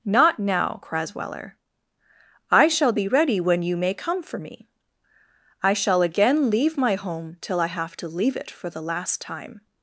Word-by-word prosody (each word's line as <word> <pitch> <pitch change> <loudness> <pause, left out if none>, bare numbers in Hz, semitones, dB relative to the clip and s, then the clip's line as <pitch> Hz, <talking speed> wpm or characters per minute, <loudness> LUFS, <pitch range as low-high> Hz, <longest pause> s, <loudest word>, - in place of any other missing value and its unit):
"Not 240 +8 +5
now, 195 -3 -1
Crasweller." 160 +4 -7 1.0
"I - - +8
shall 310 -7 +3
be 200 -2 -1
ready 260 - +3
when 175 0 +1
you 175 0 -2
may 180 +2 0
come 345 - -4
for - - -9
me. - - -14 0.9
I 195 +1 +4
shall 195 -3 +2
again 235 - +3
leave 290 +9 +1
my 250 -7 +2
home 165 -3 -8
till 180 -2 -3
I 170 - +2
have 165 -1 -6
to 170 - -7
leave 195 +11 -1
it - - -7
for 175 - -9
the 160 -1 -10
last 165 +3 -3
time. 220 -4 -11
195 Hz, 175 wpm, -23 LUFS, 175-250 Hz, 1.0 s, I